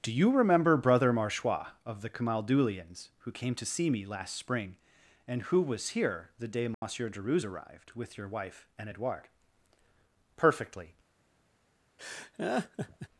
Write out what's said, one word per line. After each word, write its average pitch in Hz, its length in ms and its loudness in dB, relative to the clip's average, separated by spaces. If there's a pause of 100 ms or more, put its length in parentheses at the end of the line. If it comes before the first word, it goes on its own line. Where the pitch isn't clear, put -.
"Do 117 80 -4
you 165 200 6
remember 175 460 6
Brother 127 360 6
Marchois 107 540 0 (180)
of 107 160 -10
the 107 80 -8
Camaldulians, 110 1000 0 (100)
who 120 120 -12
came 123 220 -4
to 117 140 -6
see 170 240 0
me 101 160 -2
last 98 280 -8
spring, 104 420 -6 (500)
and 123 160 -4
who 185 180 4
was 131 280 -2
here 107 500 -2
the 117 80 -8
day 120 200 -2
Monsieur 113 400 -6
Derues 110 380 -2
arrived, 90 520 -12
with 117 220 -10
your 101 120 -10
wife 98 360 -8 (120)
and 107 120 -10
Edouard?" 104 400 -6 (1080)
"Perfectly. 107 580 2 (2250)